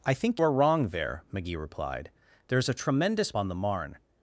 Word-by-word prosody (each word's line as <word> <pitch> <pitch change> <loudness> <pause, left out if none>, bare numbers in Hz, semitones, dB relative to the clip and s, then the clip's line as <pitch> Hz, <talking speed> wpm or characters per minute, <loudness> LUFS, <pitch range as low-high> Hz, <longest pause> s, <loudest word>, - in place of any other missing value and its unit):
"I 135 - +4
think 225 - 0
are 155 -2 +6
wrong 145 -1 +5
there," - - -5
McGee 90 -3 -5
replied. 75 -1 -7 0.4
"There's 130 0 +2
a 135 - +1
tremendous 185 - +1
on 100 -2 0
the 90 - -6
Marne. 100 +1 -3
130 Hz, 185 wpm, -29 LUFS, 95-160 Hz, 0.4 s, are